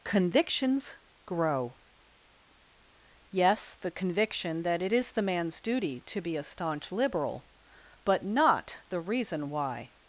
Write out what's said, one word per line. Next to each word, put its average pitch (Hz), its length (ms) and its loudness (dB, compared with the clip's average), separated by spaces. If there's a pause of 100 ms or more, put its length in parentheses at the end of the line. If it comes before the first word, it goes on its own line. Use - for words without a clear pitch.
"Convictions 262 920 2 (300)
grow." 151 480 0 (1500)
"Yes; 185 440 4
the - 160 -6
conviction 175 720 -2
that 170 200 0
it 190 120 0
is 247 180 0
the 220 100 0
man's 175 380 -2
duty 208 400 -2
to - 220 -6
be 170 160 -2
a 143 60 -4
staunch 156 460 -6
Liberal, 185 540 -2 (600)
but 190 180 4
not 220 540 2 (100)
the 180 120 -2
reason 165 500 -2
why. 131 420 -4 (160)